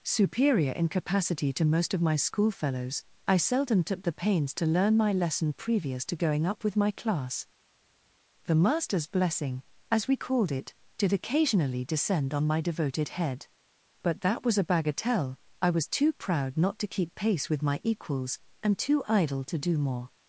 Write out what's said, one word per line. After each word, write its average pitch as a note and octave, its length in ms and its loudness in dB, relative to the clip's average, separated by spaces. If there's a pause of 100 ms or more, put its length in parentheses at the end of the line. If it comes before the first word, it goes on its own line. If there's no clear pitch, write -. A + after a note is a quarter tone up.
Superior G#3 680 2
in E3 160 0
capacity F3 640 0
to - 100 0
most D#3+ 300 2
of E3+ 80 0
my D#3+ 140 2
schoolfellows, C#3 880 -2 (220)
I F#3+ 100 4
seldom B3 460 2
took F#3 180 -4
the F3 100 -2
pains F3 440 0
to E3+ 100 -2
learn F#3+ 320 2
my G#3+ 160 2
lesson E3 400 0
previous D#3+ 520 -2
to - 100 -4
going D#3 280 0
up F3+ 200 -2
with G#3+ 120 -2
my G#3 140 2
class: D#3+ 580 -4 (960)
"the E3 100 0
master's F#3+ 540 2
blessing," D#3 560 -2 (280)
as G#3+ 160 2
we C4+ 80 2
called B3 360 0
it, - 240 -4 (240)
did F#3 140 2
occasionally F#3 680 0
descend D3 520 -2
on D3 100 2
my D#3 160 2
devoted D#3 560 -2
head, C#3+ 300 -4 (560)
but E3 180 0
that G#3 240 -2
was G#3+ 140 2
a F#3+ 40 2
bagatelle; D#3 760 0 (240)
I F3+ 80 4
was E3 160 0
too D4+ 260 0
proud C#3 440 -2
not F#3+ 200 2
to - 160 -6
keep E3+ 220 -2
pace G3 340 -2
with D3 140 0
my D3 200 0
equals, C#3 560 -2 (220)
and G#3 160 2
too C#4+ 300 0
idle C#3 380 2
to - 120 -4
do D#3+ 220 0
more. B2+ 320 -2 (180)